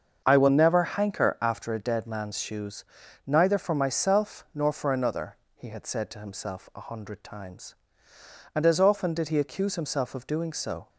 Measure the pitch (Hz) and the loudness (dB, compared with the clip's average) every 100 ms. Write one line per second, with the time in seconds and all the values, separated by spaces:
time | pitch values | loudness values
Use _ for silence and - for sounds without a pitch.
0 | _ _ - 139 139 139 165 175 165 - | _ _ 4 6 8 6 6 4 0 -2
1 | 208 - 117 - 117 113 - 113 120 113 | -2 2 0 2 -2 -2 -4 -4 -2 -2
2 | 113 110 104 - - 107 101 - - - | -2 -6 -6 -8 -8 -6 -8 -10 -20 -20
3 | - - - 147 185 196 - 151 139 - | -20 -16 0 4 4 2 -2 0 0 0
4 | 190 196 214 - - 147 147 - 147 131 | 2 2 0 -12 -14 -2 -2 0 -2 0
5 | 123 85 80 _ _ _ 113 110 - 117 | 0 -2 -8 _ _ _ -12 -12 -6 -6
6 | 104 110 104 98 104 95 - - - 113 | -6 -8 -12 -8 -8 -8 -12 -16 -12 -10
7 | 104 101 - 107 95 90 - _ _ _ | -10 -12 -12 -12 -12 -14 -18 _ _ _
8 | _ - - - - 156 165 160 190 202 | _ -20 -20 -20 -6 2 4 6 4 4
9 | 175 165 156 156 143 - 196 185 151 143 | -2 -2 0 0 -2 -2 -2 -2 -4 -2
10 | 123 131 - 151 165 - - 82 - | -2 -6 -6 -4 -4 -6 -6 -8 -8